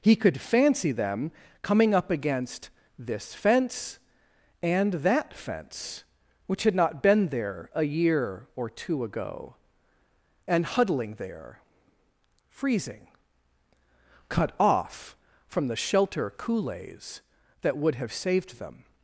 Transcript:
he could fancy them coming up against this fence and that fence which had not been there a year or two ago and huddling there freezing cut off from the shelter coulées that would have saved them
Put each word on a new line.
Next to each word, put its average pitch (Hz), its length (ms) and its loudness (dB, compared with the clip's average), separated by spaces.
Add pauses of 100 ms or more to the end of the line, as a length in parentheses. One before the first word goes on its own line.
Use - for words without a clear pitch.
he 220 140 8
could 160 260 4
fancy 247 500 2
them 110 400 -2 (300)
coming 214 320 4
up 185 160 2
against 135 600 -4 (280)
this 113 380 -8
fence - 640 0 (640)
and 185 300 2
that 180 400 0
fence - 720 -10 (420)
which - 180 -4
had 214 100 4
not 165 280 0
been 202 260 4
there 104 460 -4
a 156 100 0
year 147 600 0 (100)
or 117 140 -4
two 143 340 -4
ago - 520 -8 (920)
and 170 180 2
huddling 139 480 0
there 85 460 -12 (880)
freezing - 600 -2 (1200)
cut - 300 0
off 147 580 0 (300)
from 147 220 -2
the 117 80 -2
shelter 170 600 0
coulées 110 840 -6 (420)
that 139 140 0
would 147 200 0
have 120 160 -6
saved - 460 -2
them 76 260 -14 (200)